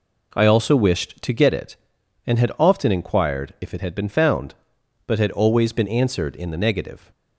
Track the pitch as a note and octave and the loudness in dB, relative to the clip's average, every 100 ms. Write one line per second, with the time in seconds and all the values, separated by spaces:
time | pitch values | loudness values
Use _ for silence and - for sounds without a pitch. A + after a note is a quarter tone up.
0 | _ _ _ - G#2+ A2+ - C#3+ G2+ F2 | _ _ _ 2 4 4 4 4 4 2
1 | - - - A#2 C#3+ D2+ - - _ _ | -4 -10 -8 2 2 2 -8 -20 _ _
2 | _ _ - A#2 A#2+ - E3 G3 A#2+ F#2 | _ _ -4 0 0 2 2 2 0 -2
3 | - G2+ D#2 C2+ C#2 - - F2+ F#2 F#2+ | 0 -2 0 -4 -8 -12 -12 -8 -8 -6
4 | G2+ - D#3+ D#2+ C#2 - _ _ _ _ | -4 0 0 0 -6 -16 _ _ _ _
5 | - G#2+ G#2 - A2 A#2 A#2 A2+ G2+ A#2 | -4 -2 0 2 2 2 0 -2 -2 0
6 | B2+ - D2+ C2 E2+ E2 G#2+ F#2 - - | -2 -2 -6 -6 -8 -2 -2 -2 -8 -16
7 | _ _ _ | _ _ _